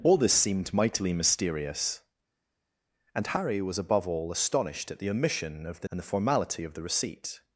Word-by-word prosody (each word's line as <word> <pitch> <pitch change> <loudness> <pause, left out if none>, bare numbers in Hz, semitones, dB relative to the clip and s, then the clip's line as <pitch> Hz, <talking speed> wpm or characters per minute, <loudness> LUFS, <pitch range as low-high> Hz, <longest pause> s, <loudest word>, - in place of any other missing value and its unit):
All 180 +4 +8
this - - +5
seemed 95 -4 +4
mightily 105 -3 +1
mysterious, 80 -3 +1 1.1
and - - -3
Harry 100 - -1
was 95 +1 -3
above 100 -1 +1
all 85 -1 -4
astonished - - 0
at - - -11
the 100 - -4
omission 85 - -2
of 85 +1 -11
the - - -7
and 90 - -7
the 85 - -10
formality 100 -4 0
of 80 -2 -9
the 80 - -10
receipt. 85 - -3
90 Hz, 175 wpm, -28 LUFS, 80-100 Hz, 1.1 s, All